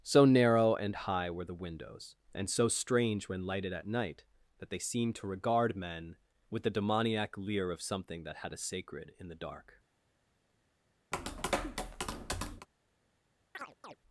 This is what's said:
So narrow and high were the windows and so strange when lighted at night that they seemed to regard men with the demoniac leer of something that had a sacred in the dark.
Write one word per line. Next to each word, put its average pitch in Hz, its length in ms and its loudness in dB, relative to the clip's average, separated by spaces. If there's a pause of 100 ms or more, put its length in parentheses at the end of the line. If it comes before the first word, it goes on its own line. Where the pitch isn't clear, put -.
So 143 220 8
narrow 117 480 8
and 101 220 -2
high 90 340 -2
were 87 160 -4
the 90 80 -10
windows 85 600 -12 (180)
and - 160 -4
so 120 180 4
strange 113 640 2
when 92 160 -4
lighted 95 280 -4
at 85 140 -8
night 107 380 -4 (360)
that - 100 -14
they 92 80 -6
seemed 117 380 -2
to - 100 -10
regard 117 500 0
men 85 400 -8 (340)
with 110 120 -6
the 110 80 2
demoniac 107 640 0
leer 98 340 -2
of 85 120 -6
something 85 420 -6
that 76 140 -10
had 85 140 -10
a 80 60 -12
sacred - 600 -10
in 90 100 -14
the 82 80 -12
dark. 76 380 -12 (4000)